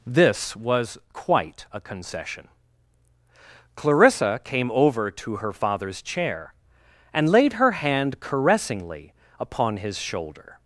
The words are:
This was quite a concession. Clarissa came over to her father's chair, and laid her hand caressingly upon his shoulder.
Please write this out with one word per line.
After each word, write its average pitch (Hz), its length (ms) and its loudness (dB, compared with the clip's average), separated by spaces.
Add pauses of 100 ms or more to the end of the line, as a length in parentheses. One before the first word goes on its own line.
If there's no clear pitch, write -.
This 127 500 2
was 117 420 -2 (140)
quite 107 600 -2
a 104 100 -12
concession. 85 680 -12 (1300)
Clarissa 147 680 4
came 127 280 -2
over 117 380 2
to 104 280 -8
her 104 160 -6
father's 98 500 -4
chair, 113 500 -6 (600)
and 156 160 2
laid 254 240 6
her 240 180 4
hand 139 480 -2
caressingly 107 920 -2 (260)
upon 113 380 -2
his 98 200 -8
shoulder. 78 560 -10 (140)